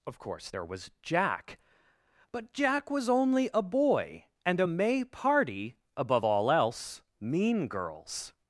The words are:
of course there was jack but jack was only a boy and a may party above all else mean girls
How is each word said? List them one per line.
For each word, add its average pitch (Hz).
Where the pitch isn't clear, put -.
of 131
course 87
there 92
was 90
jack 165
but 226
jack 277
was 277
only 262
a 220
boy 180
and 180
a 185
may 208
party 135
above 120
all 107
else 120
mean 175
girls 82